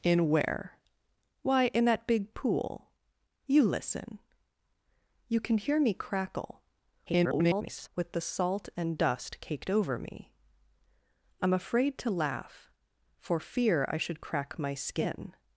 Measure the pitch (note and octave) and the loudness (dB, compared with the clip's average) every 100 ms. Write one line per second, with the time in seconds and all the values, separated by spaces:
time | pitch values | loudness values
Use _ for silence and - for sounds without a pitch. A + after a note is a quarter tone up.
0 | F3 F3 D#3+ D3+ - - - - _ _ | 4 4 4 2 2 -4 -8 -16 _ _
1 | _ _ _ _ C4 C4 B3+ A#3 A#3+ A3+ | _ _ _ _ 0 2 4 4 2 2
2 | - A3+ G3+ - B3+ E3 - - _ _ | 2 0 0 -4 0 0 -2 -8 _ _
3 | _ _ _ _ - C#4+ A3 A#2 - - | _ _ _ _ 2 4 6 2 -4 -8
4 | - - _ _ _ _ _ _ _ _ | -8 -14 _ _ _ _ _ _ _ _
5 | _ _ _ A3+ A3+ A3 - D4+ C4+ F#3+ | _ _ _ -2 2 0 2 2 2 0
6 | - G3 F#3+ - - - _ _ _ _ | -4 -4 -4 -6 -8 -14 _ _ _ _
7 | - F3 F3 - E3+ G3 - - - - | 0 2 4 4 2 2 -4 -12 -10 -8
8 | E3+ - - - F3+ G3 - - E3 D#3 | -4 -4 -4 -2 0 -2 -6 -4 -4 2
9 | D3+ B2 - - - C#3+ - G#3 D#3+ B2 | 0 0 -8 -14 -8 -6 0 0 0 -4
10 | - - - _ _ _ _ _ _ _ | -6 -12 -18 _ _ _ _ _ _ _
11 | _ _ _ _ F#3 F#3 - A#3 C#4 - | _ _ _ _ 0 0 0 0 0 -2
12 | - F3+ D3 C3 - - - _ _ _ | -4 -2 -2 -4 -10 -20 -20 _ _ _
13 | _ _ - E3 - - A#3+ D#3+ - D#3+ | _ _ -4 -4 -2 0 2 2 0 -4
14 | - D3+ - D3 C#3 - C#3+ C#3 - - | -4 -8 -4 -4 -4 -6 -4 -4 -6 -2
15 | D#3 - - - _ | -2 -4 -12 -16 _